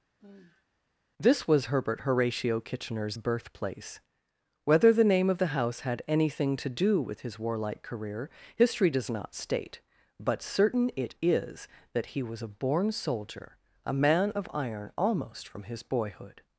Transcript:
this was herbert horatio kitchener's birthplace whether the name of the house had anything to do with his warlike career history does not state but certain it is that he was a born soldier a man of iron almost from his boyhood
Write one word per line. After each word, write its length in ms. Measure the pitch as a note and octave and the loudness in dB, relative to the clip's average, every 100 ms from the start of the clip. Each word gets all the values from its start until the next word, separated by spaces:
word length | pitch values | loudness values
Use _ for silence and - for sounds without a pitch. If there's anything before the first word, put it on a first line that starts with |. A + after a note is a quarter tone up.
| _ _ G3+ G3 F3 _ _ _ _ _ _ _ | _ _ -20 -20 -20 _ _ _ _ _ _ _
this 300 | F3 C#4+ - | 4 4 2
was 180 | D3+ A#2+ | 2 2
herbert 360 | C3+ A2+ A2 | -2 -2 -4
horatio 580 | B2+ B2+ B2 - A#2+ A2+ | 0 2 2 0 -2 -2
kitchener's 600 | - B2+ - A2 G#2+ G#2 | -4 -8 -6 -4 -4 -4
birthplace 840 | A2+ A#2 - - G2+ - - - _ _ _ _ _ _ | -4 -4 -6 -8 -6 -6 -14 -18 _ _ _ _ _ _
whether 300 | - D#3+ A3+ | 2 8 8
the 100 | A3+ | 8
name 260 | G#3+ F#3 F#3 | 6 6 2
of 100 | F3+ | 2
the 120 | F3 | 0
house 300 | C#3 A#2+ A#2+ | 2 0 -2
had 200 | B2+ A#2+ - | -4 -4 0
anything 480 | D#3 D#3 - C#3 C3+ | 2 2 0 -2 0
to 140 | C3+ | -4
do 320 | B2 G3 G3 | 0 2 2
with 180 | A#2 A2+ | 0 -6
his 180 | A#2+ G#2 | -8 -6
warlike 440 | A2+ A2+ G#2+ - | -4 -2 -4 -6
career 480 | - A2+ G#2+ G#2+ C#3 - - - | -10 -8 -6 -6 -10 -14 -20 2
history 340 | A#3+ - F3+ | 2 4 2
does 200 | C3 A#2+ | 2 0
not 260 | A2 - - | -4 -4 -12
state 460 | - C3 - - _ _ _ - | -4 -4 -4 -18 _ _ _ -6
but 240 | A2+ A2+ | -4 -4
certain 480 | - - G#3+ B3 B3 - | -4 2 2 2 -2 -2
it 200 | B2 - | -6 -2
is 480 | E3+ B2+ - - - - _ | 2 2 -2 -14 -18 -20 _
that 140 | A#2 A2 | -4 -2
he 140 | C#3 | -4
was 220 | A#2+ A2+ | -4 -6
a 100 | A2+ | -10
born 380 | G#2 C3 D#3 G#3 | -4 0 2 0
soldier 640 | G#3 - A#2 A2 - - _ _ _ - | -2 -2 -4 -4 -12 -16 _ _ _ -4
a 80 | |
man 360 | C3+ C#3+ E3 G3+ | 2 4 4 2
of 140 | G3+ F3+ | -2 -4
iron 380 | D3 B2+ G#2+ G#2 - | -4 -4 -4 -8 -2
almost 500 | G#3 G3 A2+ - - | 0 0 -4 -10 -14
from 160 | - | -12
his 180 | G2 A#2 | -10 -10
boyhood 600 | - B2+ G#2+ - G2+ - _ | -2 -2 -2 -8 -16 -18 _